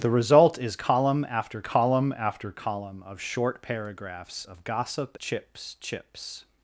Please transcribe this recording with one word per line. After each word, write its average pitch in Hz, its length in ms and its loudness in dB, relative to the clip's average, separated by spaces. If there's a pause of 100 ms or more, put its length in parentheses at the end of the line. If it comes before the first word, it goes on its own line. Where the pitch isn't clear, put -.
The 120 80 0
result 131 480 8
is 117 180 -6
column 139 540 2
after 113 320 -4
column 131 580 2
after 107 340 -4
column 98 560 -8
of 98 140 -14
short 123 400 -2
paragraphs 101 840 -8
of 90 200 -18
gossip 127 560 -4
chips, - 640 -8
chips. - 640 -12 (200)